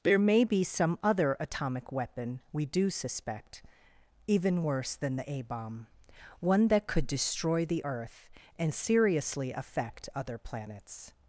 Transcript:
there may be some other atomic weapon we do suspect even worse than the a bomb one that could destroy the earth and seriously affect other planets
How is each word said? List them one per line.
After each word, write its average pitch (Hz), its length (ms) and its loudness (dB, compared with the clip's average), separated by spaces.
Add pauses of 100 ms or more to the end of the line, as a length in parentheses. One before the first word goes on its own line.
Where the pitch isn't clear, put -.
there 196 160 6
may 208 240 6
be 202 200 2
some 170 400 0
other 180 360 2
atomic 127 520 -6
weapon 123 500 -6 (100)
we 151 140 -2
do 190 240 0
suspect - 720 -8 (640)
even 180 380 2
worse 135 320 -2
than 131 220 -4
the 131 160 -6
a 139 100 -6
bomb 113 460 -10 (520)
one 196 300 4
that 208 180 4
could 160 200 2
destroy 165 580 0
the 160 180 -2
earth 123 460 -8 (300)
and 160 160 0
seriously 165 760 2
affect - 600 -6
other 123 220 -6
planets - 760 -12 (160)